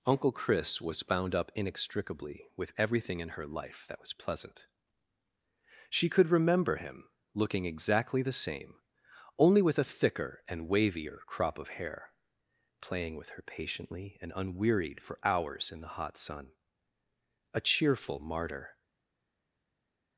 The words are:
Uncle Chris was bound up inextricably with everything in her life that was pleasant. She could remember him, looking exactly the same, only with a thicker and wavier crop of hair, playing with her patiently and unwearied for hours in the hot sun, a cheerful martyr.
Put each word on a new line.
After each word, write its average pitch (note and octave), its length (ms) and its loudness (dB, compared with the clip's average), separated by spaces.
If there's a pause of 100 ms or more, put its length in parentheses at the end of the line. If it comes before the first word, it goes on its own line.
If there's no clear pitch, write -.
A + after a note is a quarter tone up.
Uncle C3+ 240 4
Chris - 500 0
was D#2+ 220 -2
bound F#2 320 0
up E2+ 180 0
inextricably F2 920 -4 (100)
with F2+ 180 -6
everything A2 440 0
in E2+ 100 -6
her D#2+ 160 -8
life D2 420 -10
that - 120 -12
was - 140 -12
pleasant. - 520 -8 (1300)
She - 180 2
could F3 200 6
remember E3+ 480 4
him, - 300 -12 (280)
looking G2+ 320 0
exactly G#2+ 560 2
the C3 80 -2
same, D2 440 -2 (600)
only F#3+ 240 8
with E3+ 160 4
a D3 60 2
thicker - 640 -2
and E2 200 -6
wavier F2+ 600 2
crop - 320 -2
of - 100 -10
hair, - 440 -10 (680)
playing E2+ 340 -4
with D2 140 -12
her - 140 -14
patiently F2+ 800 -8
and E2+ 140 -10
unwearied F#2+ 680 0
for - 200 -12
hours E2+ 480 0
in D#2+ 100 -12
the D#2+ 140 -12
hot D#2 220 -6
sun, C#2+ 360 -6 (1000)
a - 80 0
cheerful C3 580 2
martyr. D#2+ 580 -6 (1400)